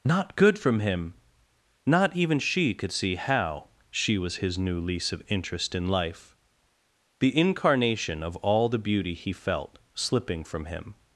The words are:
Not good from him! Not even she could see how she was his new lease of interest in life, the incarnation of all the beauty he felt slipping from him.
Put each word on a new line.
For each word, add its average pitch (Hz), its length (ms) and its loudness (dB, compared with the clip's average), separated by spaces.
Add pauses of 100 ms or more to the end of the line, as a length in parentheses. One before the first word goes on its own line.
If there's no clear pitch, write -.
Not 180 320 0
good 202 220 6
from 117 220 2
him! 90 360 -2 (720)
Not 180 300 4
even 160 240 2
she 147 340 0
could 90 180 -4
see 95 240 -2
how 87 520 -2 (220)
she - 280 0
was 90 200 -2
his 90 200 -2
new 90 220 -2
lease 87 320 -4
of 85 160 -8
interest - 480 -4
in 90 120 -2
life, 90 480 -2 (840)
the 131 180 2
incarnation 123 880 2
of 85 140 -6
all 110 320 2
the 120 100 0
beauty 101 340 0
he 92 200 -6
felt - 440 -4 (160)
slipping 90 500 -2
from 80 220 -8
him. 82 300 -10 (200)